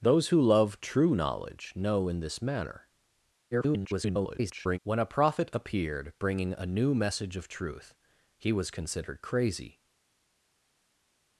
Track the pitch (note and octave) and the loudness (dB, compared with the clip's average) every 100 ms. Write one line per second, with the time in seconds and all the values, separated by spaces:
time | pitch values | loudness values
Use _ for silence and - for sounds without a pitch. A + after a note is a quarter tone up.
0 | A#2 D#3+ D#3 E3+ A#2+ G#2+ G#2+ - - C3 | 6 4 4 4 8 6 6 0 -2 2
1 | E3+ A2 C#2+ G#1 G1+ - - F#2 G#2 G2+ | 4 4 0 -2 -8 -12 -12 -4 0 0
2 | F2+ F2 D#2 - B2 C#3 C2+ - _ _ | 0 -2 -4 -6 -4 -4 -6 -10 _ _
3 | _ _ _ _ _ A#2+ C#3 D3 F#2+ F#2+ | _ _ _ _ _ 0 2 0 -2 -2
4 | G#2 F#2+ F#2+ - G#2+ - - F2+ G#2 A2 | 0 0 -2 -4 -6 -4 -2 -2 0 -2
5 | A2 - D3+ D3+ E3+ B2 - G2+ D#2+ D2 | 0 2 2 2 -2 -4 -2 -2 -2 -4
6 | C#2+ - G2 F#2+ F#2 F2+ F2+ F#2+ C3+ C3 | -8 -4 -2 0 -2 -4 -4 0 0 0
7 | G#2 - G2 F#2 - - E2+ - - _ | 0 -4 -6 -8 -10 -8 -8 -8 -18 _
8 | _ _ _ _ A2+ G#2 F2 - D#2+ F2 | _ _ _ _ 0 0 -2 -6 -6 -6
9 | D#2 C#2 - B2 A#2+ F2+ A#1+ _ _ _ | -8 -12 -4 0 0 -2 -12 _ _ _
10 | _ _ _ _ _ _ _ _ _ _ | _ _ _ _ _ _ _ _ _ _
11 | _ _ _ | _ _ _